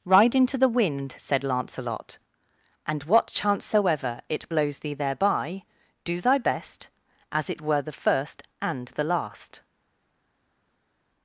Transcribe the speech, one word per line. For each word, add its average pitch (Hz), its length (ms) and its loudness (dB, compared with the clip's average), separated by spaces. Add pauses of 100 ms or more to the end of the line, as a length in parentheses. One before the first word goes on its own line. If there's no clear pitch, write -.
"Ride 202 300 6
into 262 240 4
the 247 140 4
wind," 147 480 0
said 131 240 0
Lancelot, 127 720 -4 (720)
"and 151 160 -4
what 160 240 4
chance - 380 -2
soever 151 640 0
it - 200 -4
blows 151 320 0
thee, 147 140 -6
thereby 143 720 -2 (400)
do 175 160 -4
thy 262 180 2
best, - 480 -4 (460)
as 156 160 -2
it - 120 -6
were 151 200 2
the 143 100 -8
first 151 520 0 (180)
and 135 260 -4
the - 160 -6
last. 151 580 -4 (1600)